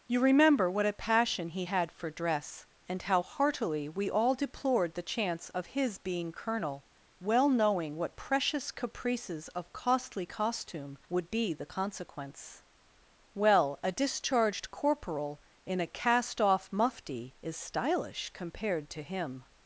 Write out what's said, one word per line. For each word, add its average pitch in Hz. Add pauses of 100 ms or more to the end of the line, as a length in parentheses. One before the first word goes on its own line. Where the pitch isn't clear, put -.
You 240
remember 269
what 202
a 208
passion 226
he 180
had 175
for -
dress, 160 (220)
and 185
how 185
heartily 180
we 190
all 240
deplored 254
the 180
chance 180
of -
his 254
being 175
colonel, 165 (340)
well 233
knowing 202
what 165
precious -
caprices 226
of -
costly 247
costume 160 (120)
would 175
be 220
the 147
consequence; - (720)
well, 190
a 190
discharged 233
corporal 151 (240)
in 185
a 170
cast -
off 196
mufti 151
is 160
stylish 175
compared 175
to 156
him. 143 (220)